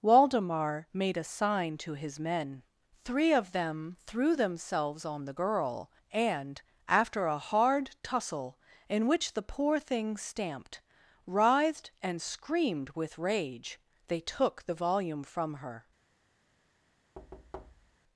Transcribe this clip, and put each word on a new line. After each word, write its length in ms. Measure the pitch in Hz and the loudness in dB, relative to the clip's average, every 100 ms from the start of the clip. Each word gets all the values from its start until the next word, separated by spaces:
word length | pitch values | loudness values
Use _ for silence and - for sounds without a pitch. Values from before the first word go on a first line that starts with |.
Waldemar 840 | 208 240 277 254 180 160 151 151 160 | 10 8 8 4 0 0 0 -2 -6
made 240 | 185 190 | -2 0
a 80 | 175 | 0
sign 540 | 160 - 208 202 170 151 | -6 -2 0 2 -2 -6
to 160 | 165 | -8
his 260 | 143 151 147 | -6 -8 -6
men. 440 | 160 170 143 135 _ _ _ - | -2 -2 -4 -10 _ _ _ -16
Three 280 | - 254 320 | -4 2 4
of 200 | 285 185 | 4 2
them 460 | 185 165 156 160 180 | -2 -2 -4 -8 -12
threw 340 | - 220 285 | -8 0 2
themselves 720 | 330 202 170 - 170 147 151 | 4 2 0 -2 0 0 -4
on 200 | 160 147 | -6 -6
the 140 | 139 139 | -6 -2
girl 540 | 185 214 139 117 - _ _ | 0 0 0 -4 -10 _ _
and, 520 | 208 233 156 139 139 _ _ - | -2 0 -2 -6 -12 _ _ 2
after 380 | 185 226 220 170 | 2 4 0 0
a 140 | 147 | -2
hard 560 | - 214 247 277 269 - | 0 4 4 2 -2 -12
tussle, 560 | - 254 - 151 127 - _ - _ | -4 -4 -2 -8 -8 -12 _ -20 _
in 200 | 208 226 | 0 4
which 260 | 330 - | 2 0
the 80 | - | -6
poor 380 | 202 - 285 302 | -6 0 2 2
thing 400 | - 240 220 208 | 0 -2 -2 -6
stamped, 640 | - - 185 135 - - _ _ _ _ - | -8 -6 -4 -6 -12 -20 _ _ _ _ -2
writhed 680 | 190 226 269 311 302 - _ | 4 6 6 2 -2 -16 _
and 200 | 190 175 | -4 -4
screamed 680 | - - - 330 277 156 135 | -8 -12 -2 0 2 0 -6
with 280 | - 156 - | -6 -6 -4
rage, 600 | 175 214 143 120 - - _ _ - | -2 0 -2 -8 -14 -16 _ _ -4
they 120 | 170 | -4
took 440 | - - 262 - | -4 0 0 0
the 100 | - | -8
volume 500 | 165 175 196 180 151 | -2 0 0 0 -6
from 320 | 139 - 156 143 | -6 -4 -4 -6
her. 300 | 139 113 _ _ _ _ _ _ _ _ _ _ _ _ _ - - - - - - - _ _ _ | -10 -12 _ _ _ _ _ _ _ _ _ _ _ _ _ -20 -18 -20 -16 -18 -18 -20 _ _ _